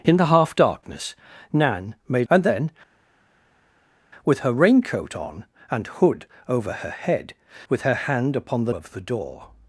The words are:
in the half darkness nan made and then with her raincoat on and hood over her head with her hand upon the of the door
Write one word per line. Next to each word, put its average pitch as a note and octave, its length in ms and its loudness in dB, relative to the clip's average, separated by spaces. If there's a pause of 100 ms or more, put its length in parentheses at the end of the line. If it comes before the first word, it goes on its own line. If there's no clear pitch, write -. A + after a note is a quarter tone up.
in E3 140 4
the F3+ 80 4
half D#3+ 300 4
darkness - 600 -2 (380)
nan A2+ 420 0 (120)
made B2 240 0
and F3+ 120 4
then C#3+ 280 -2 (1500)
with C#3+ 140 2
her C3 120 -2
raincoat F3 640 2
on D#2 300 -12 (240)
and A#2 160 -4
hood - 400 0 (240)
over A#2 240 -4
her - 160 -10
head - 460 -4 (320)
with B2+ 140 -2
her C3 120 0
hand C3+ 420 -2
upon A#2+ 280 -4
the A2+ 100 -2
of E2+ 180 -12
the F#2+ 100 -14
door E2+ 480 -10 (200)